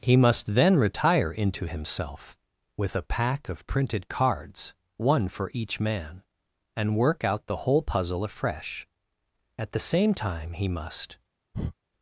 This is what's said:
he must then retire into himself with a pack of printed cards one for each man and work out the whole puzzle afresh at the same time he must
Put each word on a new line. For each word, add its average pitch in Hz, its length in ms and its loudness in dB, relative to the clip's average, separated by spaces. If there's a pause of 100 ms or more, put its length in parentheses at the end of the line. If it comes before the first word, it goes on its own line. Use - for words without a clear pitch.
he 127 160 6
must 120 380 4
then 170 220 6
retire 117 540 2
into 98 360 -2
himself 78 720 -4 (380)
with 101 200 -2
a 90 80 0
pack 123 460 -2
of - 180 -8
printed 117 400 0
cards - 680 -2 (240)
one 120 300 2
for - 260 -6
each 113 260 -4
man 92 440 -4 (520)
and 107 220 0
work 131 260 2
out 104 220 0
the - 220 -4
whole 143 160 4
puzzle 90 400 0
afresh - 640 -6 (720)
at 110 140 -8
the - 60 0
same 196 360 2
time 82 380 -4
he 92 140 -2
must - 520 -6 (840)